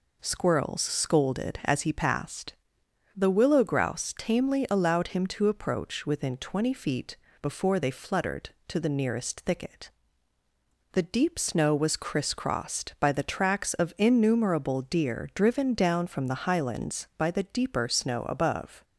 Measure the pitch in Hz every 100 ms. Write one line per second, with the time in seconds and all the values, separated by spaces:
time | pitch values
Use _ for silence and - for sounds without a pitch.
0 | _ _ - - 185 156 - - - -
1 | - 156 135 131 - - - 143 156 -
2 | 143 123 - - - _ _ _ _ _
3 | _ 196 190 190 262 294 202 139 87 -
4 | - - - 226 269 277 269 202 170 170
5 | 175 185 185 - 208 208 - 117 - -
6 | - 147 135 123 - 190 240 262 - 123
7 | - - _ _ 143 - 190 190 135 -
8 | - 185 95 69 - _ - 170 156 139
9 | 131 113 - - - 175 - _ - _
10 | _ _ _ _ _ _ _ _ _ 185
11 | 170 233 320 - - 175 151 147 156 -
12 | - 151 - - - - - - - -
13 | 147 139 - - 190 202 - - 170 -
14 | 214 247 220 233 214 160 139 135 131 175
15 | 139 113 143 - 214 240 269 233 180 175
16 | 175 - 131 131 - 180 127 110 - -
17 | - - 160 175 190 - - 123 120 -
18 | 135 120 - 135 160 107 - - _